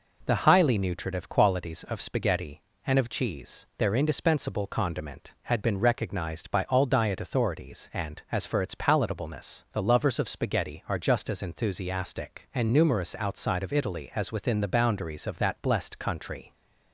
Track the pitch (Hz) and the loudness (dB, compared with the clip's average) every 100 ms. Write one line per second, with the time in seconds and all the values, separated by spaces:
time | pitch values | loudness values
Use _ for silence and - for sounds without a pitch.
0 | _ _ - 113 - 185 156 107 95 90 | _ _ -2 2 6 6 6 4 0 -2
1 | 98 90 - - 104 92 85 80 - 110 | -4 -4 -2 4 4 4 -4 -8 -6 -6
2 | - 113 101 90 80 73 _ _ - 135 | -4 -2 0 0 -2 -12 _ _ 0 2
3 | 117 - 120 82 - - - - 107 113 | 2 -2 -2 -4 -10 -12 -14 0 2 2
4 | 151 - 170 156 - 104 101 - 92 80 | 2 2 2 2 0 -4 -4 0 0 -2
5 | 76 69 - _ - 117 110 101 117 117 | -6 -12 -16 _ -2 0 0 2 2 2
6 | 107 95 80 80 - 98 - 127 139 123 | -4 -4 -4 -6 -2 -2 2 2 4 2
7 | 110 92 92 131 110 82 67 65 - - | 2 -2 -2 0 0 -2 -10 -10 -6 -4
8 | 78 78 - 107 - 110 92 - - 151 | -6 -8 -4 -4 0 0 -2 -2 2 2
9 | 107 90 80 - - - _ 110 101 120 | 2 -2 -6 -6 -8 -8 _ -2 4 4
10 | 143 - - - 110 104 78 76 - 98 | 4 0 -2 -4 -2 -2 -2 -8 -4 -2
11 | - 120 - 101 92 - 110 92 90 92 | 0 0 0 -4 -4 -2 -2 -2 -4 -4
12 | 90 - 73 - - 131 113 131 165 107 | -4 -6 -10 -14 -8 -2 2 4 4 2
13 | 87 92 104 - 117 92 95 143 113 85 | 0 -2 -4 -2 -2 -2 0 -2 -2 -6
14 | 71 - 101 110 - 104 101 117 120 101 | -6 -4 -2 -2 0 2 2 2 2 2
15 | 85 78 - 85 101 - 131 107 - - | -2 -4 -6 0 -2 0 0 0 0 -6
16 | - 82 - 73 - _ _ _ _ | -4 -4 -6 -10 -12 _ _ _ _